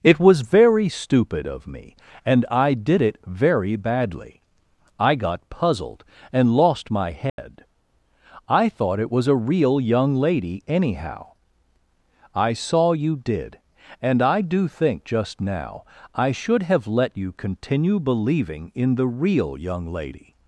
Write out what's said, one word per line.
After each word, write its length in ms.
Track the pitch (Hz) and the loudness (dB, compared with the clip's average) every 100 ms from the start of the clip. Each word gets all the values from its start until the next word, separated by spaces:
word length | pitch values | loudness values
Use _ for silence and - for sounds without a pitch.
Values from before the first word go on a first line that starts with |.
It 160 | 160 160 | 6 8
was 220 | 185 170 | 6 6
very 480 | 117 196 233 220 202 | 4 6 6 4 -2
stupid 560 | - - 135 107 80 | -6 2 2 2 -4
of 220 | 71 67 - | -6 -10 -12
me, 280 | 65 - _ - - | -16 -18 _ -20 -8
and 180 | 113 127 117 | 0 0 2
I 240 | 123 143 | 0 0
did 300 | 127 107 175 | 0 0 2
it 140 | 113 - - | 0 -2 -14
very 480 | 92 143 143 95 | 0 2 2 -2
badly. 680 | 107 113 123 117 - - _ _ _ _ _ _ - | -4 -4 -2 -4 -6 -16 _ _ _ _ _ _ -2
I 140 | 117 | 0
got 340 | 147 92 90 _ | 0 -4 -6 _
puzzled, 540 | - 170 123 65 52 - _ - | -4 -2 -2 -6 -14 -20 _ -4
and 220 | 131 123 | 2 2
lost 340 | 120 170 139 - | 4 2 2 -4
my 220 | 104 87 | -4 -4
head." 540 | 78 110 - - - _ _ _ _ _ _ _ - - | -6 -8 -8 -18 -20 _ _ _ _ _ _ _ -20 -2
"I 180 | 151 226 | 0 0
thought 320 | _ 101 98 | _ -2 -2
it 120 | 113 | -2
was 160 | 120 127 | 0 2
a 160 | 135 | 0
real 360 | 110 185 131 139 | 0 2 2 2
young 360 | 117 120 135 | 2 2 2
lady, 480 | 135 147 170 90 95 - | 0 0 -2 -4 -10 -4
anyhow." 680 | 170 160 80 76 104 - _ _ _ _ _ _ _ _ _ _ | -2 -2 -4 -8 -12 -18 _ _ _ _ _ _ _ _ _ _
"I 200 | 95 113 | -2 -2
saw 400 | 113 - 165 170 | -2 0 2 2
you 220 | 165 156 | 2 -2
did. 440 | 151 123 98 60 - _ _ - - | -4 -4 -4 -6 -16 _ _ -20 -6
And 220 | 123 123 | 0 2
I 180 | 127 190 | 2 0
do 260 | 180 185 180 | -2 -2 -2
think 380 | - 160 101 | -2 -2 -2
just 380 | - 113 104 - | -4 -4 -4 -6
now 420 | 98 92 65 - _ - - | -6 -6 -8 -14 _ -20 -10
I 160 | - 131 | -2 -2
should 320 | 127 - 233 | -2 0 -2
have 240 | 170 180 107 | 2 0 0
let 300 | 113 127 - | 0 0 -4
you 160 | 95 | -8
continue 680 | - 101 92 - 139 170 208 | -6 -8 -8 -2 0 0 0
believing 720 | 135 117 107 160 85 76 85 | 0 0 0 0 -2 -8 -10
in 220 | - 127 | -2 0
the 120 | 127 127 | 0 0
real 500 | 120 180 160 80 67 | 0 0 0 -2 -6
young 340 | 87 90 85 | -6 -6 -6
lady 460 | 85 71 - _ _ | -6 -8 -12 _ _